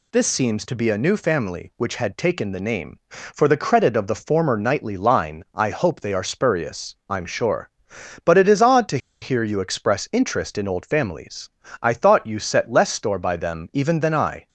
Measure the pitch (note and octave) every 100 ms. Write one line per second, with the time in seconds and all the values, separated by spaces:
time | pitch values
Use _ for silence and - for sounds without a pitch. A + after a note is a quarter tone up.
0 | _ A#3 A#3 - B2 G#2+ - A2+ A#2 G#2
1 | D3 G#3 E3+ D#3 G2+ E2+ - _ A#2 -
2 | A2 - F3 F3 G#2 F#2 G#2 G#2+ D2 -
3 | _ - - - D3 D3 - A#3 E3+ A2
4 | G2 G#2+ - D#3 E3 A2 G#2+ D3+ A2+ F#2+
5 | G#2+ B2 D#2+ D#2 - - G#2+ - F3 -
6 | G#2 F#2 F#2 - C3 F#2 C#2+ - - -
7 | _ G2 E2+ - A#2 D2+ - _ _ -
8 | - - - F3 F#3+ G3 A#3 C4 G#3+ C3+
9 | _ _ - B2 A2 G2+ F#2+ - A2+ G2
10 | - A#3 B3+ G2 D#2+ - G2+ F#2 - D3+
11 | A2+ D2+ - - - _ - - A#2 A#2+
12 | G3 G#3+ A2 G#2+ - B2+ - C3 G3+ -
13 | A2+ G2 F#2 F2 E2+ E2 E2 - C#3 E3
14 | D#3 D#3 F#2 C#2 _